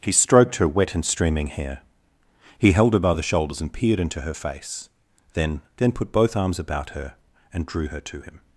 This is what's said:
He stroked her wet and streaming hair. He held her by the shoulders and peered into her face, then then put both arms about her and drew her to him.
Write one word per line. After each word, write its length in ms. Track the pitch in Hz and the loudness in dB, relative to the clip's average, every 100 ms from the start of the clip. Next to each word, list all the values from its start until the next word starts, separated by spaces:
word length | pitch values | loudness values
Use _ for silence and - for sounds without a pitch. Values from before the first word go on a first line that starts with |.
He 100 | - | 2
stroked 440 | - - 123 123 | 0 6 6 6
her 120 | - 85 | 2 0
wet 280 | 82 92 | 2 0
and 100 | 85 | -2
streaming 420 | - - 85 78 73 | -4 0 0 0 -4
hair. 360 | - 69 67 _ _ _ _ _ _ _ _ | -8 -10 -10 _ _ _ _ _ _ _ _
He 140 | 107 | 4
held 220 | 90 117 | 6 4
her 60 | 107 | 4
by 140 | 90 | 2
the 100 | 80 | 0
shoulders 380 | - 87 76 78 | 0 -2 -2 -6
and 100 | 78 | -8
peered 280 | - 113 101 | -2 0 0
into 220 | 85 76 | -2 -4
her 120 | 73 | -8
face, 580 | 76 73 69 - - - _ _ _ _ | -8 -10 -10 -14 -16 -16 _ _ _ _
then 280 | - 80 73 _ - | -4 -2 -4 _ -2
then 160 | 123 | 0
put 200 | 123 95 | 0 -2
both 240 | 107 113 107 | 2 2 2
arms 220 | 95 87 | -2 -4
about 320 | 76 73 71 | -6 -8 -8
her 240 | 76 67 - _ _ _ | -12 -12 -16 _ _ _
and 140 | 90 78 | -8 -6
drew 220 | 85 76 | -6 -6
her 120 | 73 | -8
to 220 | - 73 | -12 -16
him. 200 | - 76 _ | -16 -20 _